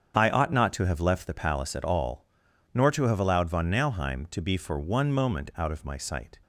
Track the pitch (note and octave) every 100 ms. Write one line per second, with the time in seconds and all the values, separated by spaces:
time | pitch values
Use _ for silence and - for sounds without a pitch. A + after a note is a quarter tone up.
0 | _ G#2+ A2 - C#3 B2+ G#2+ - F#2 E2
1 | E2+ F#2 - E2 D#2+ C#2+ C2+ - D#2+ F2+
2 | B1 B1 _ _ _ _ _ B2 C#3 D3
3 | B2 G2+ F#2+ F2+ E2+ E2+ E2+ G#2 D3 G2
4 | C#2 C2 C#2+ - E2+ F#2 - D2 D2+ A#2+
5 | C#3+ C3+ C3 E2 C#2+ - D#2+ D#2 C#2 C#2+
6 | - C2+ A1 -